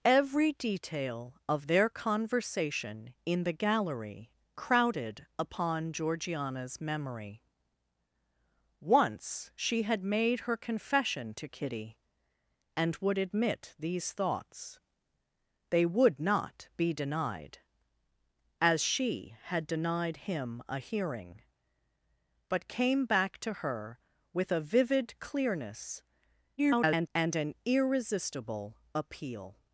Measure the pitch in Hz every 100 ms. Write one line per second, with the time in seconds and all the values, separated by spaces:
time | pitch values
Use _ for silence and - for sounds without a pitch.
0 | 226 262 277 285 311 285 233 190 - 156
1 | 131 117 123 - - 147 147 175 220 -
2 | 226 214 220 247 - - 156 - 110 110
3 | 113 - - 175 175 160 208 220 190 127
4 | 107 101 110 _ _ - - 240 240 220
5 | 113 110 - - 165 - 170 160 160 160
6 | 160 165 180 160 139 131 127 - 156 151
7 | 139 117 104 107 _ _ _ _ _ _
8 | _ _ _ _ _ _ _ _ 147 269
9 | 160 110 - - - - - 233 214 220
10 | 190 208 226 240 - 226 - 220 - 277
11 | 240 147 113 107 - - 143 113 107 -
12 | _ _ _ _ _ _ _ - 165 165
13 | 196 196 185 208 226 - - - 156 180
14 | - - 185 120 - - - - _ _
15 | _ _ _ _ _ _ _ 170 170 190
16 | 262 135 170 208 - - - - 170 151
17 | 139 156 135 90 73 - _ _ _ _
18 | _ _ _ _ _ _ 170 165 - -
19 | 254 120 - 113 - 175 156 156 165 170
20 | 170 160 - 165 123 117 - 135 - 214
21 | 180 120 90 90 _ _ _ _ _ _
22 | _ _ _ _ _ 185 - - 247 269
23 | 247 202 190 - 226 196 151 117 107 120
24 | _ _ _ 170 185 170 151 226 240 269
25 | 240 - - 285 262 175 110 110 - -
26 | _ _ _ _ _ - 285 247 160 165
27 | 170 170 165 160 151 - 240 262 262 269
28 | 226 196 - 143 113 107 104 110 _ 156
29 | - - 143 110 95 - _